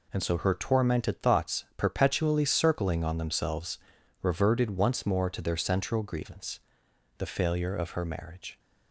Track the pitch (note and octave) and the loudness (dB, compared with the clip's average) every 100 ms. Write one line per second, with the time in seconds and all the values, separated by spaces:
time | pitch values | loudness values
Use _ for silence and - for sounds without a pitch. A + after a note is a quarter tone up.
0 | _ F#2+ - F2 G2 F2+ - C3 B2 B2 | _ -4 0 2 2 0 2 2 4 2
1 | - - B2+ G2 - - - - F#2+ - | 0 0 2 2 0 -8 -10 -2 -2 4
2 | C#3 - D#3 D3+ D3 - D#3+ D3+ F#2+ E2+ | 2 4 0 2 0 2 2 2 0 2
3 | D#2+ E2 D#2+ - E2 D#2+ E2 - _ _ | 0 -2 -2 -2 -2 -4 -6 -12 _ _
4 | _ _ F#2 E2+ G2+ A#2 A2+ F#2 G#2+ B2+ | _ _ -2 2 2 4 0 2 0 0
5 | - F#2 F#2 - E2+ E2 - F#2+ - A2 | 0 0 0 -2 -2 -2 0 -2 0 -4
6 | G#2 D#2+ - F2 - - _ _ _ _ | -4 -8 -8 -12 -12 -14 _ _ _ _
7 | _ _ - - F2 F2 F2+ F#2+ E2+ - | _ _ -6 0 0 2 -2 -2 -4 -4
8 | E2+ D#2+ D#2+ F2 - - _ _ _ | -4 -6 -10 -14 -16 -16 _ _ _